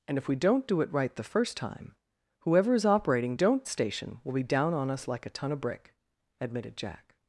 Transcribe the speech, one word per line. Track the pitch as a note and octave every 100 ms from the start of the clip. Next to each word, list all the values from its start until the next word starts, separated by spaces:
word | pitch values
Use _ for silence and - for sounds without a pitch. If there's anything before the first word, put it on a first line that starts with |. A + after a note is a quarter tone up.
| -
"And | C#3
if | -
we |
don't | C3+ F3+ C4+ C4
do | F3
it | C#3+
right | D3 C3
the | -
first | A2+ G#3 A#3+ -
time, | A2+ - - _ _ _ _ _
whoever | - E3+ G#3
is | B3
operating | G#3 G#3 F3+ B2 B2
don't | B2 F#3 C4+ -
station | - A2 - - G#2+
will | C#3
be | C3
down | B2 C#3 D#3
on | E3 C3+
us | C3+ -
like | A#2+ B2
a | -
ton | C#3
of | D3
brick," | C#3+ - _ _ _ _ _ _
admitted | B2+ A#2+ A2 A#2
Jack. | G#2 D#2 _ _